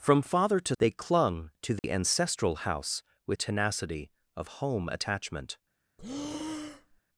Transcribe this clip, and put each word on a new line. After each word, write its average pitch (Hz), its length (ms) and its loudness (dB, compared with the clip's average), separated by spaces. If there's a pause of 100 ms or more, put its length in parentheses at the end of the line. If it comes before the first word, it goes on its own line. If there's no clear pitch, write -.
From 143 220 6
father 190 380 4
to 139 180 0
they 117 100 6
clung 98 600 2 (100)
to 120 140 0
the - 160 -4
ancestral 92 640 2
house - 480 -4 (240)
with 98 100 0
tenacity 101 760 -2 (260)
of 90 120 -8 (100)
home 113 320 -2
attachment. - 680 -6 (1600)